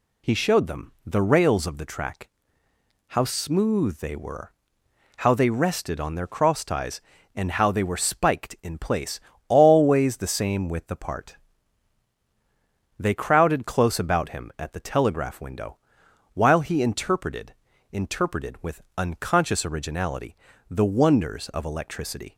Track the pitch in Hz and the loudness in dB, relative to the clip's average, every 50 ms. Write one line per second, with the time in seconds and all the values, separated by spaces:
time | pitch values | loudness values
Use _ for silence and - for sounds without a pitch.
0 | _ _ _ _ _ - 113 - - - 220 226 98 - 76 67 - - _ _ | _ _ _ _ _ -2 -2 0 2 4 4 2 2 0 -8 -12 -12 -16 _ _
1 | _ 95 87 104 98 101 139 170 180 156 113 92 78 87 73 73 78 - - - | _ -2 0 0 4 4 4 4 6 4 4 2 0 -4 -6 -8 -10 -10 -8 -8
2 | 76 65 67 _ - _ _ _ _ _ _ _ _ _ _ _ _ _ _ _ | -8 -8 -8 _ -20 _ _ _ _ _ _ _ _ _ _ _ _ _ _ _
3 | _ _ - 120 127 - - - - - 156 190 214 220 220 208 160 101 80 - | _ _ -2 -2 -2 -2 -4 -6 -4 0 0 0 2 2 2 2 0 0 -2 -4
4 | - 73 76 73 73 71 73 - - - _ _ _ _ _ _ _ _ _ _ | -8 -8 -8 -8 -10 -12 -12 -12 -14 -16 _ _ _ _ _ _ _ _ _ _
5 | _ _ _ - - 120 127 117 131 120 113 120 160 185 170 - - - 82 73 | _ _ _ 0 2 2 4 4 4 2 2 2 0 -2 -2 -6 -6 -6 -6 -4
6 | 76 78 80 85 90 - - - 156 160 156 - - - 87 69 65 64 - - | -4 -6 -4 -6 -6 -8 -2 2 2 2 2 0 -6 -6 -4 -4 -4 -6 -10 -14
7 | _ _ _ _ _ _ _ 104 95 90 - - 110 104 95 104 98 87 90 - | _ _ _ _ _ _ _ -4 -4 -4 2 2 2 2 4 0 -2 -2 -2 -4
8 | - - - _ - 165 101 - - - - _ - - 82 160 - - 120 85 | -4 -4 -2 _ 0 0 0 0 -6 -18 -18 _ -10 -10 -10 -10 -4 -2 -2 -2
9 | - - - - _ - _ _ _ _ 117 139 151 156 160 160 151 139 143 139 | -2 -8 -12 -14 _ -20 _ _ _ _ 6 8 10 10 10 8 6 6 4 4
10 | 135 135 120 - 98 90 - - 104 98 98 98 95 85 82 82 _ - - - | 4 2 0 -4 -6 -6 -4 -2 -2 -2 0 -2 -2 -2 -4 -6 _ -8 -10 -8
11 | - - 69 - - - - _ _ _ _ _ _ _ _ _ _ _ _ _ | -6 -8 -8 -10 -12 -16 -20 _ _ _ _ _ _ _ _ _ _ _ _ _
12 | _ _ _ _ _ _ _ _ _ _ _ _ _ _ _ _ _ _ _ - | _ _ _ _ _ _ _ _ _ _ _ _ _ _ _ _ _ _ _ -4
13 | 90 104 101 - - - 156 151 165 165 156 139 117 - - - 117 117 - - | -2 -2 -2 -2 0 2 4 4 6 4 2 -2 -4 -4 2 2 2 2 2 -2
14 | 95 82 87 85 73 - - 67 60 53 - - 78 - - - _ - - 143 | -2 0 0 0 0 -4 -10 -14 -14 -14 -12 -12 -12 -12 -12 -14 _ -2 0 2
15 | 135 110 82 78 71 67 - - 71 67 65 - 53 55 - _ _ _ _ _ | 2 2 0 -2 -6 -6 -8 -12 -14 -14 -12 -12 -12 -12 -14 _ _ _ _ _
16 | _ _ _ _ _ _ _ 90 110 131 156 170 143 - 175 151 123 120 107 - | _ _ _ _ _ _ _ 2 4 6 6 4 2 0 -2 0 0 0 -2 -4
17 | - - - - - 76 65 58 55 - - _ _ _ _ _ _ _ - 101 | -2 -2 -4 -2 -2 -8 -8 -8 -12 -14 -20 _ _ _ _ _ _ _ -6 -6
18 | 95 - - - 180 175 - 80 67 62 - - - 85 - - - _ _ - | -6 -6 -2 -4 -4 -2 -2 -6 -6 -8 -12 -8 -8 -8 -8 -10 -18 _ _ -4
19 | 92 87 80 _ - - - 175 165 - 107 - - 85 76 76 71 80 76 87 | -4 -4 -4 _ -4 2 2 2 2 2 -2 -2 -2 -4 -6 -6 -6 -6 -4 -4
20 | 92 85 69 62 60 - _ _ _ _ _ _ _ _ 90 92 104 101 98 113 | -4 -4 -4 -8 -12 -14 _ _ _ _ _ _ _ _ 0 0 2 2 4 4
21 | 147 160 151 117 82 65 52 - - - - 82 80 80 76 80 76 - - - | 4 6 6 4 2 -2 -6 -10 -12 -8 -8 -6 -6 -6 -6 -8 -8 -8 -10 -10
22 | - - - - - - _ | -10 -10 -10 -12 -14 -14 _